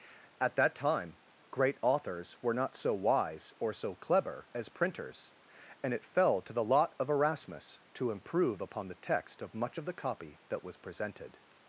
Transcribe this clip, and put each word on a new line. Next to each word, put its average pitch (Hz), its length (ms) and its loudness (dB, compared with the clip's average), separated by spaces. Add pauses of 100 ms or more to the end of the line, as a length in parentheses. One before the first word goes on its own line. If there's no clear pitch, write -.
(380)
At 127 160 2
that 143 180 4
time 101 460 -2 (320)
great 135 320 2
authors 107 580 0
were 117 140 2
not 131 200 0
so 120 200 2
wise 98 640 0
or 113 120 0
so 101 220 -4
clever 95 600 0
as - 120 -6
printers, - 680 -4 (500)
and 131 100 0
it - 100 -4
fell 139 380 4
to - 120 -14
the 117 100 2
lot 135 360 4
of - 80 0
Erasmus 143 720 -2 (120)
to 123 160 0
improve 110 520 0
upon 98 260 -6
the 92 80 -8
text - 480 -4
of 98 100 -10
much 113 240 -4
of 151 80 -6
the 175 80 -6
copy 104 560 -8
that - 160 -4
was 90 140 -12
presented. - 640 -10 (260)